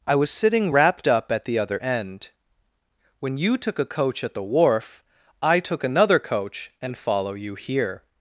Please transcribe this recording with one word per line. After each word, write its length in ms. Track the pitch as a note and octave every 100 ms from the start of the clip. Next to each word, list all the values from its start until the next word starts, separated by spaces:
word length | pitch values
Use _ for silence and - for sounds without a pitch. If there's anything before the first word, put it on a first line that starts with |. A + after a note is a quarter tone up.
| -
I 80 |
was 160 | C#3 D3
sitting 400 | - A3 A3+ G3+
wrapped 360 | C#3+ D#3+ - D3
up 240 | A#2 -
at 140 | A2+
the 140 | - A2+
other 220 | G#2 G2+
end. 500 | C3 A#2+ F#2+ F#2+ - _ _ _ _ _ _ _ _ _
When 160 | C3+ C3+
you 220 | F#3 B3+
took 200 | A3+ -
a 80 |
coach 380 | C#3 - C3+ -
at 120 | A#2+
the 80 | G#2+
wharf, 600 | G2 C#3 D#3 A2+ - - _ _ _ _
I 180 | D3+ F3+
took 220 | F3 D#3+
another 360 | C3 C#3+ C3 E3
coach 520 | - G#2+ G2+ - - _
and 160 | B2+ B2
follow 360 | - G2+ G2
you 220 | G2+ G#2
here. 480 | G2+ - C3+ G#2+ F#2+ _ _